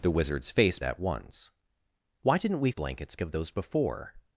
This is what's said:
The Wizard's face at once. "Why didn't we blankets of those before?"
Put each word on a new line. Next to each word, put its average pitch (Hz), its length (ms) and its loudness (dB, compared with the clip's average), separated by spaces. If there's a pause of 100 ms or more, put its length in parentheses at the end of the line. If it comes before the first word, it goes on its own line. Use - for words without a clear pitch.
The 90 100 4
Wizard's 73 400 0
face 101 320 4
at 65 180 -4
once. 71 500 -4 (720)
"Why 143 160 4
didn't 196 220 0
we 131 100 4
blankets 73 500 -6
of 82 100 -2
those 80 200 -2
before?" 98 640 -2 (220)